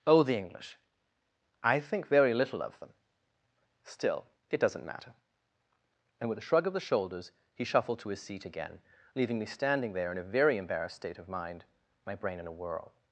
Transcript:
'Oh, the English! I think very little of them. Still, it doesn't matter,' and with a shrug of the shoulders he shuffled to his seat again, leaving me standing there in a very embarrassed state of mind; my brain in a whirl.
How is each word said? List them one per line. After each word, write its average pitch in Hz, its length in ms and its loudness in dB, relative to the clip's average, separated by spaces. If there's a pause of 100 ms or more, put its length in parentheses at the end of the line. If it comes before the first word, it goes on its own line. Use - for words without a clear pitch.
'Oh, 156 160 10
the 127 120 2
English! 92 420 -8 (840)
I 123 160 4
think 175 280 -4
very 139 260 6
little 117 300 0
of - 160 -8
them. 71 100 -16 (920)
Still, - 420 -2 (240)
it 156 100 -2
doesn't 104 280 0
matter,' - 280 -12 (1040)
and 117 100 -4
with 107 80 -4
a 113 40 -12
shrug 165 260 4
of 190 80 -2
the 190 60 -2
shoulders 92 520 -2 (220)
he 127 100 -6
shuffled 117 360 2
to 107 100 -8
his 98 120 -6
seat 98 220 -12
again, 85 360 -10 (340)
leaving 117 240 0
me 107 80 -2
standing 135 460 -2
there 90 200 -2
in 92 60 -4
a 90 40 -6
very 123 340 4
embarrassed 85 400 -4
state 85 220 -10
of 87 100 -16
mind; 87 360 -8 (420)
my 98 80 -8
brain 98 240 -6
in 85 80 -10
a 85 60 -8
whirl. 85 400 -8 (200)